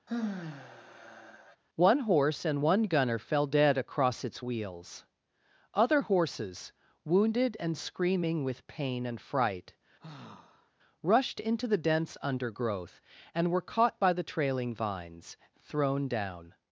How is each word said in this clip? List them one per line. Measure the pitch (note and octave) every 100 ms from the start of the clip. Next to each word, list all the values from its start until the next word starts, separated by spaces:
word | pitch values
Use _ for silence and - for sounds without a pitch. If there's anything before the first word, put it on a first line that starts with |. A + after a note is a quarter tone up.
| _ A#3 G#3+ F#3+ E3 C#3 B2+ - - - - - - - - _ _ -
One | F3+ C#4
horse | A3 E3 C#3 D3+
and | D#3+ C#3+
one | D3 G3+
gunner | G#3+ D3+ B2+ A#2
fell | - D3 C#3+
dead | D3 D3 C3+
across | - - C3 A#2+
its | A#2 -
wheels. | B2 A#2+ G2+ F2 F2 - _ _ _ _ _ _ _
Other | - A#3 D4
horses, | G3+ F#3 E3 - G2+ F2+ - _ _ _
wounded | D3+ F#3 A3+ A3+ B3+ -
and | E3 D#3+
screaming | - - F3+ F#3 E3 E3
with | C3 B2 -
pain | - C3+ B2 B2
and | A#2
fright, | - C#3 A#2 F2+ - _ _ _ D#3+ C#3+ A#2 G2 - _ _ _ _ _
rushed | D#3+ A#3 B3+ -
into | A3 A3+ A#3
the | G3+
dense | D#3 D#3+ D#3+ -
undergrowth | C#3+ C3 A#2+ G#2 A#2+ G2 F2 - _ - -
and | E3+ E3+
were | F3+
caught | - - A#3 _
by | F#3
the | F3
trailing | E3 - C#3 C3 B2
vines | A2+ A2 F#2 E2+ E2 - - _ _
thrown | - D3+ C#3 C#3 C#3
down. | A2+ G2 F2 E2+ _ _